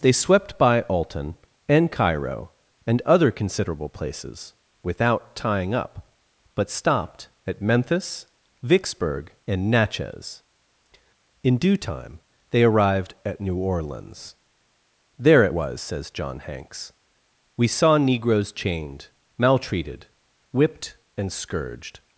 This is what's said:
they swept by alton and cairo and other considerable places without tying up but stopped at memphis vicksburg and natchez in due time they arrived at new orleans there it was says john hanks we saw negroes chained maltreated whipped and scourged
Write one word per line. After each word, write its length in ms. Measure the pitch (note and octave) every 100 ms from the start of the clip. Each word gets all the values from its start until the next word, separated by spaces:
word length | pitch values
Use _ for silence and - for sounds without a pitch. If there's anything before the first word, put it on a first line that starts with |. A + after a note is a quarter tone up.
they 100 | C3
swept 460 | B2+ - G3 G3 -
by 240 | B2+ A#2
alton 520 | - F2+ D#2+ - C#2+ E2 _ _ -
and 220 | D3 E3+
cairo 600 | - F#2+ D#2 C2 A#1+ B1 _ _ _ -
and 160 | A#2+
other 260 | - F3 C#3+
considerable 600 | - G2+ - F#2 D2+ D2
places 640 | - C#2+ - A#1+ - - _ _ _
without 540 | F2+ - A#2+ A2+ -
tying 400 | - A2+ G2+ F#2
up 420 | B2 - - - _ _ _ _
but 160 | - G2+
stopped 580 | - - B2+ D#2 - - _
at 160 | - F2+
memphis 640 | G2+ A#2+ B2 E3+ - - - _ _ _
vicksburg 680 | A#2+ F#3 - - D#2+ C#2+ D#2 _ -
and 220 | F#2+ G2
natchez 720 | A#2 G#2+ - A1 G1+ - - _ _ _ _ _ _ _ _ _ _
in 140 | C3 B2
due 200 | F#3 G3
time 420 | - C2+ A#1 E2 _ _ _
they 140 | A#2+
arrived 500 | A#2 G#2+ G2+ G2 F#2 -
at 160 | G#2 -
new 160 | G2
orleans 800 | F2+ F#2+ F2 D2+ A#1+ G1+ - - _ _ _ _ _ _ _ _ -
there 240 | B2 D3+
it 100 | G2
was 300 | E2 C#2+ B1+
says 300 | - D#2 C#2+
john 280 | - C#2+ C2
hanks 540 | - C2+ C2+ - - _ _ _ _ _ _ -
we 100 | A#2+
saw 300 | - E3 D3+
negroes 560 | C3+ B2 A#2 G#2+ G2+
chained 560 | - G2 E2 D2 C#2 - _ _ -
maltreated 680 | B2 C3 - F#2+ D2 B1+ - _ _ _ _
whipped 440 | B2 D#3 - - - _ -
and 160 | G2
scourged 680 | - - E2 C2 A#1+ - - _